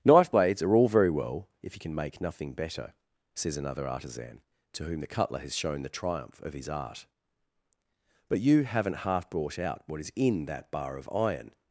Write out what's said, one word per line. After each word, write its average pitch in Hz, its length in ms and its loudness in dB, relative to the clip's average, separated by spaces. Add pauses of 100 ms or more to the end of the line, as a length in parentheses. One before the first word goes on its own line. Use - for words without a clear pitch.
"Knife 165 300 8
blades 98 300 4
are 92 120 4
all 120 140 8
very 104 220 6
well, 71 400 -4 (120)
if 92 140 -12
you - 40 -16
can 80 160 -8
make 76 260 -6
nothing 78 320 -6
better," 80 420 -8 (400)
says 76 220 -4
another 69 320 -6
artisan, 60 520 -10 (320)
to - 120 -10
whom 82 160 -4
the 71 80 -6
cutler 73 320 -2
has - 180 -10
shown 73 240 -4
the 67 80 -8
triumph 82 540 -6
of 76 100 -8
his 67 160 -10
art, 71 380 -10 (1200)
"but 98 120 -2
you 143 240 4
haven't 110 340 -2
half 92 320 -2
brought 76 280 -4
out 87 280 -4
what 78 120 -10
is 76 160 -12
in 110 300 0
that 69 260 -10
bar 67 280 -6
of 67 120 -14
iron. 92 440 -2 (160)